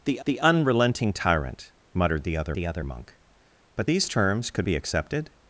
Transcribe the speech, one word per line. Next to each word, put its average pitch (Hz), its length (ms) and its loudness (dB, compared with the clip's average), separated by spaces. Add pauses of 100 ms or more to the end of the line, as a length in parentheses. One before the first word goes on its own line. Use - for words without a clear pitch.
"The 131 200 -2
the 135 160 -2
unrelenting 123 720 4
tyrant!" 76 600 -2 (220)
muttered 80 300 0
the 80 120 -2
other 78 180 -4
the 87 120 -4
other 85 160 -6
monk. 62 340 -12 (600)
"But 110 120 -2
these 180 220 0
terms 104 440 0
could 95 140 -2
be 90 120 0
accepted?" 110 540 -4 (180)